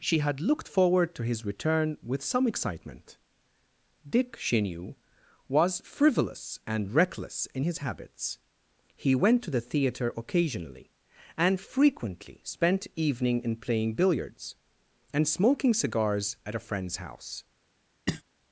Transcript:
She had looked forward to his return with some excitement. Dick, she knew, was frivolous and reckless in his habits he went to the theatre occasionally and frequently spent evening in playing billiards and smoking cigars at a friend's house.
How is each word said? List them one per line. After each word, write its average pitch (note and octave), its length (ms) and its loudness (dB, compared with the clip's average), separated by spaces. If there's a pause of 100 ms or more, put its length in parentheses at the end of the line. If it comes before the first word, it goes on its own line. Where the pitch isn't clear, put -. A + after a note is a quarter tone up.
She - 140 0
had D3 240 -2
looked C4 260 0
forward F3+ 460 4
to A#2+ 100 -6
his A2+ 220 -2
return D#3 560 0
with B2 220 -4
some B3+ 240 2
excitement. - 720 -6 (880)
Dick, A#3+ 260 2
she - 240 0
knew, F#2 360 -4 (520)
was E3 380 2
frivolous - 800 0
and G#2+ 260 -2
reckless C3+ 640 0
in C3 100 -2
his D#3+ 180 -2
habits - 600 -8 (560)
he C3 200 2
went A3 260 4
to D#3+ 100 -8
the B2+ 100 2
theatre C3 560 0
occasionally A2+ 760 -2 (460)
and F#3 240 2
frequently - 840 0
spent - 540 0
evening B2 480 2
in A2+ 100 0
playing A2+ 400 0
billiards C#3+ 640 -2 (560)
and D3 140 2
smoking B3+ 460 2
cigars G#2+ 720 0
at G#2+ 100 -6
a A2 100 -6
friend's F#2+ 320 -4
house. - 480 -12 (1080)